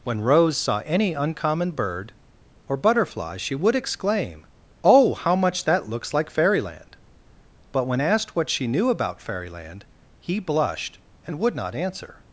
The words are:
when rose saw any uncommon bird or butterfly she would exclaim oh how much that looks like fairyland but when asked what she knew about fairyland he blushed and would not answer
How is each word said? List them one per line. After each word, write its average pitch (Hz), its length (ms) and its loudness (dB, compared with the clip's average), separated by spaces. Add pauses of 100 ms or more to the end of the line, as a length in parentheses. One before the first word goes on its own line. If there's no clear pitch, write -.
when 113 180 -2
rose 151 360 6
saw 107 260 0
any 180 300 0
uncommon 156 580 -2
bird 104 420 -4 (520)
or 139 100 -2
butterfly 139 600 -2
she - 180 -6
would 190 220 0
exclaim 175 720 -4 (360)
oh 220 320 8
how 175 220 2
much 180 300 0
that 160 220 2
looks 117 260 -6
like 151 160 0
fairyland 147 680 0 (760)
but 127 140 0
when 127 140 0
asked 185 360 0
what 160 140 0
she - 180 -2
knew 170 220 0
about 113 320 -2
fairyland 87 640 -10 (340)
he 190 200 -4
blushed 147 600 -2 (260)
and 143 140 -8
would 208 160 0
not 110 200 -6
answer - 580 -8